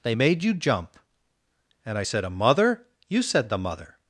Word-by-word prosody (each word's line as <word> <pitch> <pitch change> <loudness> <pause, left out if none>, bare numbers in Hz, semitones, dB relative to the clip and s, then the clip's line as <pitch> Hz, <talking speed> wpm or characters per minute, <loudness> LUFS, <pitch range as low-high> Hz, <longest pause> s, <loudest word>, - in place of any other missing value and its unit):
They 115 -1 -1
made 155 +9 +3
you 225 0 +2
jump. 135 - -2 0.9
And 110 -1 -6
I 100 - -3
said 105 +1 -2
a 95 - -6
mother 200 - +3 0.2
you 230 +7 +1
said 145 - +1
the 100 -2 -2
mother. 85 -4 -9
120 Hz, 190 wpm, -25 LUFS, -, 0.9 s, made